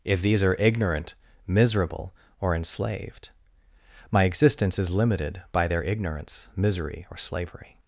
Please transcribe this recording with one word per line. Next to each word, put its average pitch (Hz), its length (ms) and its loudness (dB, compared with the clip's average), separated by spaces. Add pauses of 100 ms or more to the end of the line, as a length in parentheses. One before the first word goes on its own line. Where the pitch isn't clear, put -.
If 98 180 0
these 104 220 4
are 95 120 4
ignorant, 104 580 0 (340)
miserable, 101 640 2 (260)
or 90 160 0
enslaved, - 760 -6 (800)
my 98 140 4
existence 95 540 4
is 92 120 -2
limited 90 520 -2 (100)
by 85 160 0
their 85 160 -2
ignorance, 87 720 -6
misery, 90 560 -4
or 80 60 -14
slavery. - 600 -10 (100)